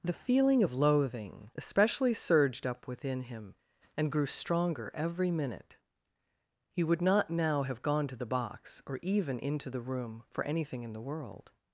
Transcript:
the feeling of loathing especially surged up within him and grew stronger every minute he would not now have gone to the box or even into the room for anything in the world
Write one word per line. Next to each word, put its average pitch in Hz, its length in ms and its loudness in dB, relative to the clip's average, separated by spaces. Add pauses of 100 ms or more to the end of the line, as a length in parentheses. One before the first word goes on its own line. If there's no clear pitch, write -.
the 170 100 0
feeling 269 500 4
of 143 100 2
loathing 123 840 0
especially 233 580 2
surged 147 520 4
up 127 220 -4
within 131 340 -4
him 113 320 -12 (440)
and 151 120 0
grew 147 160 2
stronger 170 680 -2
every 170 360 -2
minute 143 460 -2 (960)
he 175 100 -2
would 165 200 2
not 190 280 4
now 160 340 2
have 131 180 -4
gone 147 260 0
to 131 80 -8
the 120 80 -6
box 120 640 -4
or 131 160 -6
even 170 360 0
into 143 320 -4
the 123 120 -4
room 120 480 -6
for - 140 -4
anything 143 400 -4
in 113 100 -8
the 110 80 -8
world 131 500 -10 (220)